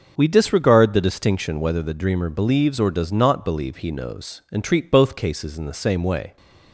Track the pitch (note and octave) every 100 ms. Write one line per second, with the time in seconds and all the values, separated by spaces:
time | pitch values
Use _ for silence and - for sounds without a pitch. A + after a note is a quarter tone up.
0 | _ - D#3 G3+ - G3 C#3 A2+ A2 G#2
1 | F#2 - A2 F#2+ - D#2 D#2+ E2+ D#2 D#2
2 | F#2+ F#2 E2+ D#2 G#2+ C#3 D3 B2+ G#2 E2+
3 | E2 G#2 B2+ - - D#2 C2+ - E2+ C#2+
4 | B1 G#1 - - _ G#2+ - E3+ - C3+
5 | C3+ - E2+ D2+ D#2 D#2 D2+ - A2+ F#2
6 | F2+ E2 - _ _ _ _